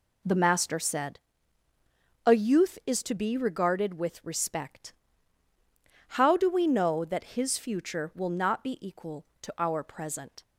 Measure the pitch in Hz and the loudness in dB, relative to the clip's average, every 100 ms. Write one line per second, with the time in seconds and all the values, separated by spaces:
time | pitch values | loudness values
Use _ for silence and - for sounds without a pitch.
0 | _ _ 185 185 175 180 - 160 - 156 | _ _ -2 2 4 2 0 -4 -4 -4
1 | 143 - _ _ _ _ _ _ _ _ | -6 -10 _ _ _ _ _ _ _ _
2 | _ _ - 233 214 294 370 - - 247 | _ _ 6 6 6 6 6 0 -4 -4
3 | - 196 214 254 240 165 175 185 202 170 | -2 -4 -2 -2 -2 2 2 2 -2 -2
4 | 170 - 170 160 - 165 139 - - _ | -6 -6 -8 -6 -4 -6 -8 -14 -20 _
5 | _ _ _ _ _ _ _ _ _ _ | _ _ _ _ _ _ _ _ _ _
6 | _ - 269 349 370 359 339 240 175 156 | _ 2 4 4 2 2 2 2 2 0
7 | 165 180 - - 262 - - 196 - 165 | -2 -6 -6 -6 -4 -4 -4 -6 -6 -6
8 | 156 - 185 175 185 220 262 262 196 - | -6 -6 -4 -2 -2 -2 -6 -10 -12 -12
9 | 165 151 _ _ - - 170 160 139 - | -12 -14 _ _ -14 -4 -2 -2 -6 -10
10 | 156 143 139 - _ | -10 -10 -12 -20 _